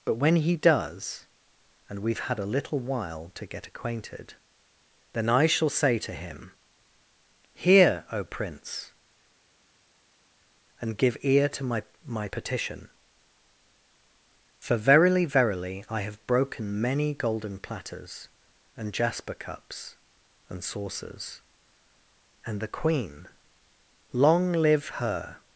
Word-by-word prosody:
'But -, -, 0 dB
when 150 Hz, +8 st, +4 dB
he 170 Hz, +2 st, +2 dB
does, 160 Hz, -, +2 dB, 0.6 s
and 100 Hz, -, -8 dB
we've 115 Hz, +2 st, -2 dB
had 125 Hz, -4 st, -3 dB
a 100 Hz, -, -3 dB
little 140 Hz, +7 st, -2 dB
while 95 Hz, -11 st, -6 dB
to -, -, -9 dB
get -, -, -11 dB
acquainted, 115 Hz, -2 st, -9 dB, 0.8 s
then 115 Hz, -1 st, -1 dB
I 125 Hz, +6 st, +6 dB
shall 160 Hz, -1 st, +4 dB
say 135 Hz, -5 st, +3 dB
to -, -, -7 dB
him, -, -, -12 dB, 1.0 s
"Hear, 180 Hz, -, +7 dB
O -, -, -3 dB
Prince, -, -, -8 dB, 1.9 s
and 110 Hz, -2 st, -4 dB
give 125 Hz, -2 st, +3 dB
ear 140 Hz, +1 st, +5 dB
to 140 Hz, -1 st, -6 dB
my 115 Hz, -4 st, -2 dB, 0.2 s
my 110 Hz, -7 st, -5 dB
petition! 100 Hz, -, -5 dB, 1.7 s
For 120 Hz, -, 0 dB
verily, 165 Hz, +10 st, +7 dB
verily, 100 Hz, -, +1 dB
I 110 Hz, -1 st, -3 dB
have 105 Hz, +1 st, -9 dB
broken 120 Hz, -5 st, 0 dB
many 145 Hz, +5 st, 0 dB
golden 110 Hz, -7 st, -3 dB
platters -, -, -11 dB, 0.5 s
and 105 Hz, -2 st, -7 dB
jasper 120 Hz, -1 st, -2 dB
cups -, -, -11 dB, 0.5 s
and 90 Hz, -1 st, -10 dB
saucers, 100 Hz, -1 st, -7 dB, 1.0 s
and 105 Hz, -2 st, -5 dB
the 110 Hz, +1 st, -7 dB
Queen, 125 Hz, -, -2 dB, 0.9 s
long 165 Hz, +8 st, +5 dB
live 155 Hz, -3 st, +3 dB
her! -, -, -4 dB
120 Hz, 115 wpm, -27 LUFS, 105-145 Hz, 1.9 s, Hear